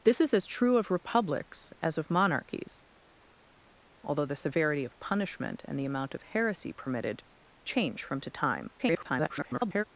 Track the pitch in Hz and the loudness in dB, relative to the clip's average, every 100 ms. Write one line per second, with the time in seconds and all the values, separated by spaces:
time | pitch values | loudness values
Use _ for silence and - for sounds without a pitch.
0 | - 240 320 208 - - 247 240 202 180 | 6 6 4 4 0 0 4 4 2 -2
1 | - 240 190 143 - - - - 165 160 | 2 2 2 -2 -4 -14 -18 -4 -2 -2
2 | 156 175 196 143 - - 50 - - - | 2 4 4 2 -2 -10 -10 -16 -20 -20
3 | - - - - - _ - - _ - | -20 -20 -20 -20 -20 _ -20 -20 _ -12
4 | - 147 147 143 151 165 151 147 123 - | -4 -2 -2 -2 0 2 2 0 -4 -8
5 | - 202 196 - - - - 139 139 135 | -2 -2 -2 -4 -8 -8 -6 -4 -2 -4
6 | 135 - - 214 226 196 - - - 123 | -4 -8 -4 0 0 -2 -8 -8 -4 -2
7 | 113 117 - - - _ - 254 160 - | -2 -6 -12 -20 -20 _ -4 0 0 -4
8 | - 139 160 - 143 78 57 - - - | -6 -6 -6 -2 0 0 -6 -4 0 0
9 | - 127 156 - - 175 220 202 214 | 0 -2 -2 -4 -6 -4 -2 -2 -4